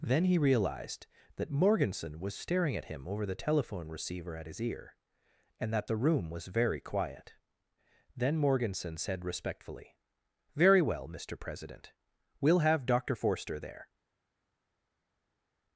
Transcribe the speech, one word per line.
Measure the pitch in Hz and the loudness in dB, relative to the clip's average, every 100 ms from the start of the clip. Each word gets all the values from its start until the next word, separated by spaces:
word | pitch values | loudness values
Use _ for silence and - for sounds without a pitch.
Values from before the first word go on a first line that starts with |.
Then | 143 139 | 2 2
he | 180 180 | 4 4
realized | 143 123 87 65 57 - - _ _ | 6 4 4 -2 -8 -10 -14 _ _
that | - 98 | -6 -2
Morganson | 143 190 214 120 - 80 78 | 4 4 4 2 0 -6 -4
was | 95 | -6
staring | - - 180 165 | -6 -2 0 0
at | 95 | -2
him | - 73 73 | -4 -8 -6
over | 107 | -4
the | 98 | -2
telephone | 92 - 151 - 92 80 | -2 0 0 0 -6 -6
receiver | 80 - 90 85 | -8 -6 -6 -6
at | 82 80 | -8 -8
his | 92 | -4
ear, | 117 69 57 _ _ _ _ _ _ _ | -4 -4 -10 _ _ _ _ _ _ _
and | 110 | -2
that | 110 - | -2 0
the | |
room | 110 135 151 82 | 0 2 2 0
was | 85 92 | -6 -4
very | 110 117 76 | 0 0 0
quiet. | - 101 80 65 - - _ _ _ _ _ _ _ 123 | -2 -2 -2 -6 -16 -20 _ _ _ _ _ _ _ -2
Then | 123 | 0
Morganson | 160 143 131 113 92 85 82 | 2 4 4 0 -2 -6 -6
said | - 92 | -4 -4
respectfully: | 90 87 92 82 - 71 - _ _ _ _ _ _ | -4 -4 -6 -6 -10 -12 -14 _ _ _ _ _ _
"Very | 143 180 196 | 2 6 6
well, | 135 76 69 | 4 0 -6
Mister | 80 - | -10 -10
President. | - - 78 76 67 - _ _ _ _ _ | -8 -8 -8 -10 -14 -18 _ _ _ _ _
We'll | 143 175 | 4 4
have | 156 160 120 | 4 2 2
Doctor | 123 - | 2 2
Forster | 123 110 95 - 78 | 0 2 0 -2 -6
there." | 82 - - _ _ _ _ _ _ _ _ _ _ _ _ _ _ _ _ _ _ | -6 -12 -18 _ _ _ _ _ _ _ _ _ _ _ _ _ _ _ _ _ _